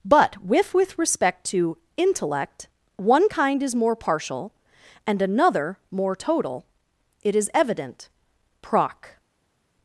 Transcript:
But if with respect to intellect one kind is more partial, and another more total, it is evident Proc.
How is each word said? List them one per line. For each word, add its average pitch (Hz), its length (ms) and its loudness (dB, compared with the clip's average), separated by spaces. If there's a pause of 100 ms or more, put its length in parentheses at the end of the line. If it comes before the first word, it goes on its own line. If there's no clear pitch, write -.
But 269 320 4 (160)
if 359 220 2
with 370 240 0
respect - 500 -2
to 170 300 -2 (200)
intellect 175 680 -2 (300)
one 269 320 4
kind 277 340 0
is 262 120 -4
more 226 220 0
partial, 156 560 -4 (540)
and 202 160 -2
another 190 560 0 (120)
more 190 240 -4
total, 180 520 -4 (560)
it 202 120 0
is 208 200 0
evident 185 540 -2 (540)
Proc. - 520 -2 (720)